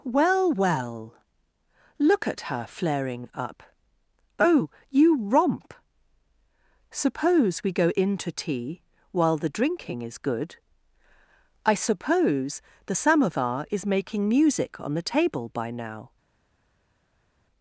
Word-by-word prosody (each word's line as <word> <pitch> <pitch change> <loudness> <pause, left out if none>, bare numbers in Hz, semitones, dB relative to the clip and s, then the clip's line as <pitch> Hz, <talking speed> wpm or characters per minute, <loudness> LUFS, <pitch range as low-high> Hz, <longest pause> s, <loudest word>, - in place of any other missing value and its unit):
"Well, 335 +8 +3
well! 125 - -1 0.8
Look 395 +8 +4
at - - -4
her - - -5
flaring 135 -7 -4
up! - - -8 0.7
Oh, 310 - +4 0.2
you 300 +3 +6
romp! 260 - +1 1.2
Suppose 290 - +2
we 195 - -1
go 175 -2 +2
in 195 +2 +1
to 170 -1 -5
tea 150 +3 -6 0.3
while 165 -3 +2
the 160 +1 -3
drinking 245 - -3
is 115 -1 -9
good. - - -4 1.1
I 215 - +6
suppose 200 - 0 0.2
the 195 - -3
samovar 155 - +2
is 205 -1 -3
making 200 +1 -1
music 285 +4 +2
on 145 - -5
the 170 - -3
table 290 - 0
by 115 0 -6
now." 110 -3 -11
195 Hz, 110 wpm, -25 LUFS, -, 1.2 s, you